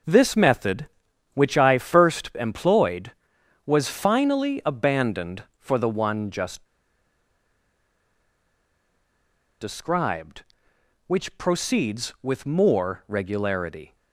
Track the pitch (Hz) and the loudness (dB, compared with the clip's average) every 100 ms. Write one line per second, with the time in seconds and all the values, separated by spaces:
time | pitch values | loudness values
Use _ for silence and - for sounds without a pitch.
0 | - 202 262 220 170 123 101 101 147 _ | 6 4 4 4 4 4 0 -4 -8 _
1 | _ _ _ - 139 151 131 127 - 170 | _ _ _ 0 2 4 4 4 4 6
2 | 170 - - - 117 101 175 214 101 90 | 6 2 -10 -6 -6 -2 2 2 2 -2
3 | 104 _ _ _ _ _ - 147 131 - | -12 _ _ _ _ _ -2 0 0 -2
4 | 196 233 285 277 277 277 151 127 143 139 | 0 2 2 0 -2 -4 -6 -2 0 0
5 | 123 90 87 92 - _ - 131 117 107 | -2 -4 -8 -12 -16 _ -2 0 0 0
6 | 107 107 104 95 92 - _ _ _ _ | -2 -2 -6 -6 -8 -10 _ _ _ _
7 | _ _ _ _ _ _ _ _ _ _ | _ _ _ _ _ _ _ _ _ _
8 | _ _ _ _ _ _ _ _ _ _ | _ _ _ _ _ _ _ _ _ _
9 | _ _ _ _ _ _ 104 - - 175 | _ _ _ _ _ _ -12 -10 -4 -2
10 | 139 82 80 - _ _ _ _ _ _ | -2 -4 -10 -20 _ _ _ _ _ _
11 | - 185 - - 180 175 - 247 117 110 | -4 -4 -4 -4 -2 -2 -2 -2 -2 -6
12 | - - 131 131 139 165 202 104 90 92 | -10 -10 -6 -6 -4 2 2 2 -2 -8
13 | - 104 95 104 101 95 85 82 71 _ | -6 -6 -4 -4 -2 -2 -6 -10 -20 _
14 | _ | _